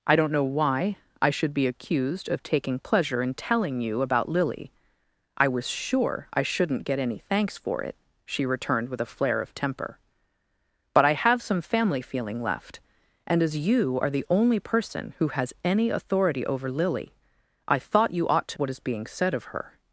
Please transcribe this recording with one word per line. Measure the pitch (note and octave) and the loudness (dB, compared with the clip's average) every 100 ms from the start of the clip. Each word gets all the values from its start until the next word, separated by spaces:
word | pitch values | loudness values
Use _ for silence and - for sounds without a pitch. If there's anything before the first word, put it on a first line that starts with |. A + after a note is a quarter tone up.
| - | 6
"I | |
don't | D#3 D#3 | 4 4
know | D3 | 2
why | C3+ C#3 D3 C3 G3 G3 _ _ | 0 0 0 0 -2 -4 _ _
I | D3 | 2
should | - D3+ | 2 -2
be | D3 C3 | 2 0
accused | - - D3+ C3 F3+ - | -2 -4 -2 0 -4 -4
of | D3+ | -6
taking | - D3 - B2+ | -2 -2 -2 -6
pleasure | - G3+ D3 B2 | 0 0 2 -2
in | B2+ | -2
telling | C3 - A#3 F3 B2+ | -4 -2 0 0 -2
you | A#2 A2 | -2 -2
about | C3 B2 - | 2 2 2
Lily. | E3+ D#3 - - _ _ _ _ _ _ - | 0 0 -2 -12 _ _ _ _ _ _ 0
I | C#3 | 2
was | B2+ - | 2 -4
sure | - - C4 F3 - - | -8 -2 0 0 -2 -4
I | - | -2
shouldn't | D3 - E3+ B2 | -2 0 0 0
get | - C#3 | -2 -2
any | B2+ G#2 | -2 -4
thanks | _ G3 G#3 - | _ -2 -2 -4
for | - D#2+ | -4 -4
it," | - - _ _ | -6 -12 _ _
she | - - | -10 -4
returned | C3 C3 - A#2+ A#2+ | -2 -2 0 -2 -2
with | B2 | -4
a | A#2+ | -6
flare | - C#3 A2+ | -2 0 0
of | G2 | -4
temper. | - C#3 C3 - - _ _ _ _ _ _ _ _ _ | -4 -4 -4 -8 -10 _ _ _ _ _ _ _ _ _
"But | D3 | 6
I | C#3+ | 6
have | D3+ A#3 A#3+ | 4 4 2
some | - F#3 | 2 -2
family | - A3+ A3 C#3 | 0 2 2 0
feeling | - B2+ G#2+ A#2 | -2 -4 -4 -4
left, | A2+ C#2 - - _ _ _ _ - | -2 -4 -8 -20 _ _ _ _ 0
and | E3+ | 2
as | E3 | 2
you | D3+ D#3+ B3+ C#3+ B2+ | 0 0 2 2 0
are | C#3+ | 0
the | C#3 - | -2 0
only | F#3 A#3+ A3 | 2 4 2
person | - A3+ - - - - | 0 -2 -2 -8 -10 -2
who | D#3 | -2
has | - C3 - | 0 -4 -4
any | E3+ G3+ A3+ | 0 0 0
authority | F3 _ F#3+ F#3 D3+ - | -2 _ 0 2 0 -2
over | C3 C3+ | -2 -4
Lily, | C3 F3+ A#2+ - _ _ _ _ _ - | -2 0 -2 -6 _ _ _ _ _ -2
I | C#3 | -2
thought | - G#3 A3+ | 2 2 4
you | F3 E3 | 0 2
ought | D3+ - | 2 0
to | - | -4
what | C3+ | -4
is | C3 | -2
being | - A2 A2 | -4 -4 -6
said | - F#3 | -2 0
of | C#3 | 0
her." | - - - _ _ | -6 -10 -10 _ _